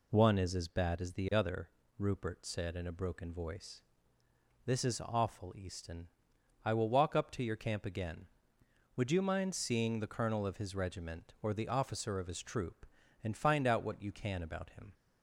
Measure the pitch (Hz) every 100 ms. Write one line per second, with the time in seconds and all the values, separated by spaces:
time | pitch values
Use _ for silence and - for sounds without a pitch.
0 | _ 107 110 101 90 92 82 - 87 85
1 | 90 90 95 107 90 90 85 _ _ -
2 | 101 95 90 - - - 85 87 87 87
3 | 92 85 85 87 82 87 - - _ _
4 | _ _ _ _ _ _ - 127 131 110
5 | - 117 113 - 90 107 92 - - 85
6 | 85 _ _ _ _ _ 113 110 110 127
7 | 156 156 - - 120 110 117 107 104 95
8 | 87 90 92 _ _ _ _ _ _ -
9 | 123 175 190 190 190 - - 117 113 113
10 | 104 - 113 107 101 87 101 98 90 -
11 | 82 82 - - 110 104 113 127 135 110
12 | - 98 90 85 - 127 85 - - -
13 | _ _ 110 104 151 151 127 113 104 104
14 | 101 - 104 92 80 85 87 - 101 -
15 | _ _